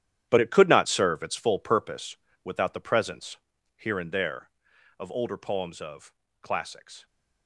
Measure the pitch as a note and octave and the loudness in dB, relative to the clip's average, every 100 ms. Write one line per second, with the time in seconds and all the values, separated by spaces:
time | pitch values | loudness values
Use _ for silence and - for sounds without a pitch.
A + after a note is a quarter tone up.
0 | _ _ _ A#2+ A2+ - F#3+ B2 - - | _ _ _ 4 6 6 8 6 4 0
1 | F#2 D#2 D#2+ - A#2 F#2+ - G#2+ - C#2 | 0 0 -8 -4 -2 -2 0 0 0 -12
2 | - - _ _ - - F#2 F#2 - A#2 | -14 -16 _ _ -10 -2 -4 -4 0 0
3 | G2 D#2+ - - _ _ _ _ A2+ G2 | 0 -10 -16 -18 _ _ _ _ -6 -6
4 | E2+ G2 E2+ B1+ - _ _ _ _ _ | -4 -4 -4 -6 -16 _ _ _ _ _
5 | F#2+ B2+ A#2 G2 - G2 F2 D#2+ D#2+ D2 | -10 -6 -6 -8 -6 -6 -6 -10 -14 -16
6 | - _ _ _ - F#2 D2+ - - - | -20 _ _ _ -8 -6 -6 -16 -20 -20
7 | _ _ _ _ | _ _ _ _